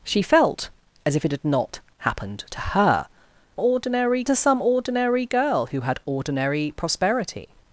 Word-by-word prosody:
She 205 - +1
felt 315 - +4 0.4
as 150 0 +1
if 155 - 0
it 160 - +1
had 140 +1 -5
not 145 -3 -1 0.2
happened 100 0 -5
to - - -10
her, 200 +1 +2 0.5
ordinary 250 0 +1
to 275 - +3
some 265 0 +3
ordinary 245 0 +1
girl 255 +3 +1
who 135 -2 -5
had 130 0 -2
ordinary 140 +1 -2
prosperity. 185 +5 -2
205 Hz, 150 wpm, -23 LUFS, -, 0.5 s, felt